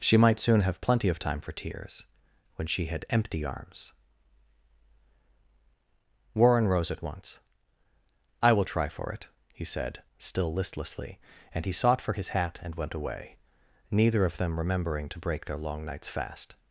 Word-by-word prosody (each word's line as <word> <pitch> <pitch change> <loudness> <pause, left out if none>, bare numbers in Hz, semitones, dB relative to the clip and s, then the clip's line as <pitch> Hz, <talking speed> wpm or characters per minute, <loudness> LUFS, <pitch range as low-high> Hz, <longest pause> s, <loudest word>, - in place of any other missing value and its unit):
She 110 - +8
might 115 0 +7
soon 110 -1 +6
have 95 -2 -1
plenty 120 -4 +3
of 85 - -1
time - - -2
for - - -9
tears, - - -8 0.5
when 80 - -5
she 85 +1 0
had 80 -1 -5
empty 110 -9 0
arms! 65 - -7 2.4
Warren 120 0 +7
rose 90 -3 +2
at - - -6
once. - - -9 1.0
"I 120 - +9
will 100 -4 +4
try 80 -5 -1
for 80 - -7
it," - - -11 0.3
he - - -9
said, - - -2 0.2
still 90 -4 +1
listlessly; 95 +2 -2 0.3
and 85 +2 -3
he 95 - -1
sought 125 +3 +6
for 110 - -2
his 100 -3 -3
hat 90 -3 -1
and 85 -2 -8
went 80 -2 -5
away, 80 -2 -7 0.5
neither 110 0 +4
of 85 -3 0
them 85 -2 -1
remembering 85 -4 -1
to - - -10
break - - -4
their 75 - -5
long 75 0 -6
night's 75 -2 -6
fast. - - -4
90 Hz, 165 wpm, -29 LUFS, 80-110 Hz, 2.4 s, I